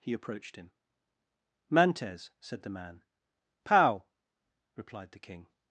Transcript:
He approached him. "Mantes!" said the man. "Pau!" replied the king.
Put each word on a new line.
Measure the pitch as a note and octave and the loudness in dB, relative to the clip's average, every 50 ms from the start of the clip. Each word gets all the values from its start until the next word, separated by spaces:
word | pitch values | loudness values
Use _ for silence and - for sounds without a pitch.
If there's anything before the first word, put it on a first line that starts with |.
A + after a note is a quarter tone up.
He | _ B2+ | _ -4
approached | A#2 A2 - - A2 G#2+ - - - | -6 -4 -4 -8 -10 -10 -10 -16 -16
him. | - F2 F2 _ _ _ _ _ _ _ _ _ _ _ _ _ _ _ _ _ _ _ _ | -18 -20 -20 _ _ _ _ _ _ _ _ _ _ _ _ _ _ _ _ _ _ _ _
"Mantes!" | D3+ E3 F3 F3+ E3+ - B2+ G2+ F#2 F2 - - _ _ | 6 6 6 6 4 -2 -6 -10 -10 -12 -16 -20 _ _
said | - - B2 G#2+ - | -14 -12 -12 -10 -10
the | G#2+ | -10
man. | G2 F#2 F2+ F2 F2 F2 _ _ _ _ _ _ _ _ _ _ _ _ _ | -10 -10 -10 -12 -16 -20 _ _ _ _ _ _ _ _ _ _ _ _ _
"Pau!" | - G#3+ G3 E3+ C3 G#2+ F#2+ _ _ _ _ _ _ _ _ _ _ _ _ _ _ _ | 4 6 6 6 6 4 0 _ _ _ _ _ _ _ _ _ _ _ _ _ _ _
replied | - G2+ - - G#2 F#2+ F2+ | -16 -16 -12 -12 -14 -14 -14
the | - G2+ | -18 -20
king. | - - F#2 E2+ E2+ _ _ _ _ _ | -18 -16 -16 -16 -16 _ _ _ _ _